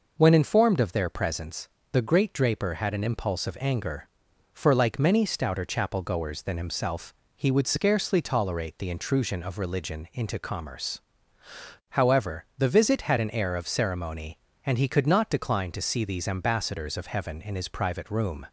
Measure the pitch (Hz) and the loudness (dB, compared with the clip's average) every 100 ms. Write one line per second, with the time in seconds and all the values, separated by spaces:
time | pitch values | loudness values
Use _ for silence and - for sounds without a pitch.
0 | _ - 160 160 147 214 233 185 104 107 | _ 6 8 8 6 6 6 4 2 2
1 | 87 - 87 80 78 - - _ _ 131 | 0 0 -2 -2 -8 -12 -16 _ _ 0
2 | 113 170 214 - 123 110 92 85 104 101 | 4 2 2 0 0 2 -2 -2 -2 -2
3 | 107 120 110 90 - - 135 127 87 76 | -2 -2 -2 -2 -4 -4 -2 -2 -4 -8
4 | - _ _ _ _ - 151 127 120 - | -12 _ _ _ _ 0 4 4 2 2
5 | 151 214 214 - 113 92 87 - 98 98 | 2 4 0 -2 -2 -2 -4 -4 -2 -2
6 | 87 87 78 76 - 85 87 - 90 82 | -2 -2 -2 -6 -6 -4 -4 -4 -4 -6
7 | - _ _ _ 139 135 131 - 202 208 | -10 _ _ _ 2 2 0 0 2 0
8 | - 240 - 123 98 85 80 - 90 85 | 2 0 2 0 0 -2 -4 -6 -6 -4
9 | - 135 127 90 87 90 90 92 80 78 | 0 0 0 -4 -6 -6 -4 -4 -4 -8
10 | 82 - 110 113 - 90 76 65 - - | -8 -6 -4 -6 -6 -8 -8 -10 -10 -10
11 | _ _ _ _ - - - - _ - | _ _ _ _ -20 -18 -18 -20 _ 2
12 | 127 131 98 80 - - 131 180 226 269 | 4 4 0 -10 -14 -2 4 4 4 0
13 | - 123 110 117 92 87 87 - 107 90 | 2 0 0 0 0 -2 -2 -2 0 -2
14 | 82 80 78 - _ _ - 123 135 147 | -6 -8 -10 -14 _ _ -2 0 2 2
15 | 135 190 220 143 - 107 92 92 - 123 | 4 2 2 -4 0 -2 -2 -6 -4 -2
16 | 101 90 85 95 113 113 - - 76 98 | -2 -2 -2 -2 0 -2 -4 -6 -6 -8
17 | - 104 85 78 104 98 - - 95 87 | -6 -6 -6 -10 -6 -6 -6 -4 -4 -4
18 | - 110 104 76 - | -4 -2 -2 -4 -12